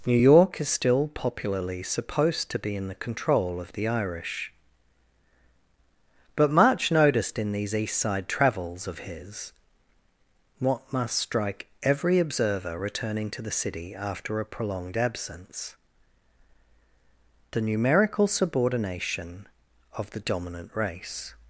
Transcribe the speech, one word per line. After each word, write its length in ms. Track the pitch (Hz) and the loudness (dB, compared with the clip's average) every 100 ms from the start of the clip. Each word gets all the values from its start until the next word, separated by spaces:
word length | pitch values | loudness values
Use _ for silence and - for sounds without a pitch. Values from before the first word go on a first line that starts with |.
New 140 | - 120 | 2 6
York 460 | 127 156 185 - | 10 10 8 0
is 80 | 147 | -6
still 380 | - 127 127 151 | 0 2 2 0
popularly 720 | - 127 - 104 95 92 90 | -2 -4 -4 -2 -2 -2 -4
supposed 680 | 92 - - - 160 156 - | -4 -6 -2 2 2 0 -4
to 80 | 107 | -4
be 160 | 107 | -2
in 140 | 101 95 | -4 -4
the 60 | |
control 680 | 95 - 110 - 131 90 87 | -6 -8 -4 2 2 2 -4
of 140 | 90 | -6
the 120 | - 110 | -4 -2
Irish, 640 | 117 98 85 - - - _ _ _ _ _ _ _ _ _ _ _ _ _ _ _ _ _ _ - | 0 -2 -4 -8 -8 -10 _ _ _ _ _ _ _ _ _ _ _ _ _ _ _ _ _ _ 2
but 140 | 147 | 4
March 400 | 156 233 - - | 6 6 4 2
noticed 480 | 160 151 123 - - | 6 6 4 -2 -4
in 140 | 104 | -2
these 220 | 101 104 | -2 -2
East 240 | 107 110 - | -2 -2 -2
Side 280 | 113 98 92 | -2 -2 -4
travels 640 | - 135 104 87 90 95 | 2 2 2 -8 -8 -10
of 120 | 87 | -10
his 520 | - 80 92 107 - _ _ _ _ _ _ _ _ _ _ _ | -10 -12 -12 -14 -14 _ _ _ _ _ _ _ _ _ _ _
what 220 | 131 127 - | -2 -2 -4
must 280 | 131 117 - | -4 -2 -4
strike 480 | - 117 104 - - _ | -2 -2 -2 -6 -16 _
every 360 | 135 143 175 180 | 0 0 2 2
observer 600 | 160 - 110 98 90 85 | 2 0 0 0 -4 -4
returning 520 | 101 - 113 107 107 | -4 -4 -4 -4 -4
to 120 | - | -6
the 80 | 110 | -6
city 420 | - 107 85 87 | -4 -6 -6 -10
after 460 | 98 101 95 - 110 | -6 -6 -6 -4 -4
a 60 | |
prolonged 520 | 107 - 107 92 90 104 | -4 -6 -4 -4 -4 -2
absence: 760 | 120 113 - 82 95 - - - _ _ _ _ _ _ _ _ _ _ _ _ _ _ _ _ _ | -2 -2 -12 -12 -14 -14 -14 -16 _ _ _ _ _ _ _ _ _ _ _ _ _ _ _ _ _
the 100 | 113 | -2
numerical 680 | 110 110 123 165 208 - 202 | 0 2 4 4 2 2 0
subordination 1200 | - 180 135 123 123 101 90 - - 87 90 101 _ _ _ _ | 2 0 2 0 0 -4 -4 -6 -6 -8 -12 -18 _ _ _ _
of 180 | - 101 | -8 -8
the 100 | 107 | -8
dominant 560 | - 92 87 85 87 107 | -4 -4 -4 -8 -8 -4
race. 600 | 104 87 - - - - | -4 -4 -12 -12 -14 -18